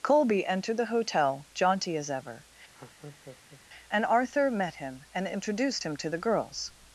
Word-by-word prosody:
Colby 260 -9 +5
entered 190 +5 -1
the 240 -1 +1
hotel, 155 -12 +1
jaunty 185 -2 +2
as 145 -1 -4
ever, 125 -4 -8 1.4
and 210 +1 +3
Arthur 255 +4 +3
met 190 - -2
him 135 0 -11
and 185 +1 -3
introduced 215 +7 -1
him 155 -3 -4
to 160 +3 -5
the 165 +1 -3
girls. 220 +3 -2
190 Hz, 145 wpm, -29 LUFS, 155-230 Hz, 1.4 s, Colby